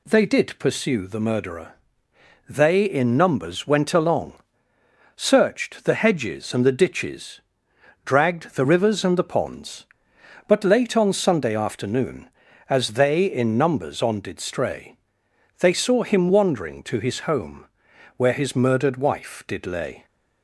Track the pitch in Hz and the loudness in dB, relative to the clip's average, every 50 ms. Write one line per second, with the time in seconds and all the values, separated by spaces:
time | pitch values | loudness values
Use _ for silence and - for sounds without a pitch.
0 | _ - - 220 208 - - 262 - - - _ - 139 - - - 160 131 107 | _ 2 2 2 4 4 2 2 2 0 -6 _ -2 -2 -2 -2 -4 -2 -2 -2
1 | 92 95 104 110 110 110 110 107 95 92 85 82 80 - - _ _ _ _ _ | -4 -6 -6 -4 -2 -2 -2 -2 -4 -6 -12 -12 -14 -16 -20 _ _ _ _ _
2 | _ _ _ _ _ - _ _ _ - 98 131 147 156 180 196 214 202 156 143 | _ _ _ _ _ -20 _ _ _ -10 0 2 4 4 4 2 0 0 0 0
3 | 123 120 120 139 175 190 143 101 - 85 87 - - - 143 147 147 147 - 175 | 0 2 4 4 4 2 2 -2 -4 -8 -10 -10 -2 0 2 2 2 2 0 2
4 | 156 165 160 123 85 - - - _ _ _ _ _ _ _ _ _ _ _ _ | 2 2 0 -2 -4 -8 -14 -20 _ _ _ _ _ _ _ _ _ _ _ _
5 | _ _ _ - - - 269 254 185 110 - - - - - - _ - 151 - | _ _ _ -8 0 4 6 6 4 4 0 -8 -10 -10 -10 -4 _ -2 0 2
6 | - 226 214 151 123 95 71 - - - - 123 123 135 131 127 185 - - - | 2 0 0 0 -4 -6 -8 -8 -10 -4 -2 2 2 2 4 4 0 0 0 -8
7 | - 73 69 - - - - - _ _ _ _ _ _ _ _ _ - _ _ | -8 -8 -10 -12 -16 -18 -18 -20 _ _ _ _ _ _ _ _ _ -20 _ _
8 | _ - 131 139 156 175 175 165 - - - - 131 131 170 180 190 214 214 - | _ 2 4 4 4 4 0 -4 -12 -10 -4 -2 2 4 4 4 4 2 0 2
9 | - 185 180 175 170 - - 110 80 65 64 - - - - - - _ _ _ | 0 2 2 2 0 0 -2 -2 -2 -2 -10 -14 -16 -16 -18 -18 -20 _ _ _
10 | _ _ _ _ - - - - _ - 208 208 - 180 202 247 247 226 - 226 | _ _ _ _ -20 -20 -20 -20 _ 2 2 2 4 2 4 4 2 0 0 2
11 | 214 196 180 - - 208 180 156 127 113 107 107 107 101 - - - 101 110 131 | 2 2 0 0 0 0 0 2 0 -2 -2 -2 -2 -4 -4 -6 -6 -2 -2 -2
12 | 120 76 64 65 - - _ _ _ _ _ _ _ - 135 135 120 113 107 123 | -2 -2 -6 -14 -18 -20 _ _ _ _ _ _ _ -2 0 0 0 -2 2 2
13 | 139 143 151 170 196 190 - 131 120 113 110 120 151 175 156 104 82 73 - - | 2 2 4 0 0 0 0 0 0 0 2 2 2 2 2 -2 -4 -8 -6 -4
14 | 131 117 110 101 - 98 82 - - - - - 131 101 73 - - - - _ | -2 -2 -2 -4 -8 -10 -12 -12 -12 -10 -6 -4 -4 -4 -6 -10 -14 -20 -20 _
15 | _ _ _ _ _ _ _ _ _ _ _ _ - 180 175 - - - 247 240 | _ _ _ _ _ _ _ _ _ _ _ _ 2 2 2 2 0 0 0 0
16 | 185 - - 190 175 180 185 208 202 185 143 98 85 78 69 71 - - 135 107 | 0 2 2 2 2 4 4 4 2 2 -2 -2 -6 -12 -12 -14 -10 -6 -6 -4
17 | 98 127 - - - - 156 123 85 73 71 71 - _ _ _ _ _ _ - | -2 -4 -6 -4 -4 -4 -4 -4 -4 -8 -16 -18 -20 _ _ _ _ _ _ -20
18 | - - _ - 123 127 120 - 143 127 - 131 123 131 131 127 143 139 123 127 | -20 -20 _ 0 0 0 2 0 -4 -2 0 2 2 2 2 2 2 0 0 0
19 | 135 143 104 80 - - - - - - 101 90 - 95 90 85 80 67 - - | -2 -2 -2 -2 -8 -16 -18 -16 -10 -10 -10 -8 -6 -6 -6 -6 -6 -8 -10 -16
20 | _ _ _ _ _ _ _ _ | _ _ _ _ _ _ _ _